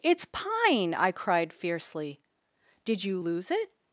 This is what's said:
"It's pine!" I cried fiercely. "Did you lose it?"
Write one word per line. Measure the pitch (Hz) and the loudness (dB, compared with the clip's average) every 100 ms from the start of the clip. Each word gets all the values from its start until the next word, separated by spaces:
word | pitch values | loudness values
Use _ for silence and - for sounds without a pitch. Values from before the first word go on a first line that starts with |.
"It's | 320 339 - | 4 2 0
pine!" | - 381 453 466 247 175 | -8 -4 2 4 4 2
I | 165 185 | 2 0
cried | 180 - 175 165 | 0 2 2 2
fiercely. | - 175 170 - 160 151 143 _ _ _ _ _ _ | -4 -4 -4 -6 -8 -10 -12 _ _ _ _ _ _
"Did | - 208 | -4 -2
you | 196 185 | 0 -2
lose | 170 170 185 | -2 -4 -2
it?" | 381 427 _ _ | -2 -2 _ _